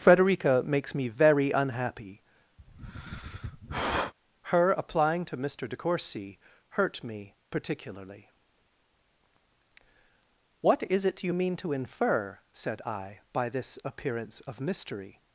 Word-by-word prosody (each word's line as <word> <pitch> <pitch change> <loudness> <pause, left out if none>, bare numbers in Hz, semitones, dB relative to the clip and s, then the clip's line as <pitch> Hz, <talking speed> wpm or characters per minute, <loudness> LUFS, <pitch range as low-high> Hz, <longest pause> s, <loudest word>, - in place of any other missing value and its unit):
Frederica 180 -8 +8
makes 140 +1 -1
me 135 -4 -1
very 140 +3 +6
unhappy! 120 -6 -2 2.3
Her 175 +2 +6
applying 165 +1 +1
to - - -8
Mister 140 +2 -5
De - - -7
Courcy 165 - -2 0.3
hurt - - 0
me 105 -4 -11 0.2
particularly." 100 +1 -7 2.3
"What - - +4
is 190 +1 +2
it 190 - 0
you 180 - 0
mean 180 +1 0
to 175 -2 -5
infer," 130 -3 -1
said - - -5
I, 100 -1 -7
"by 125 -1 -1
this 130 0 -4
appearance 115 -1 -6
of 135 - -11
mystery? 135 - -5
140 Hz, 110 wpm, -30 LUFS, 110-175 Hz, 2.3 s, Frederica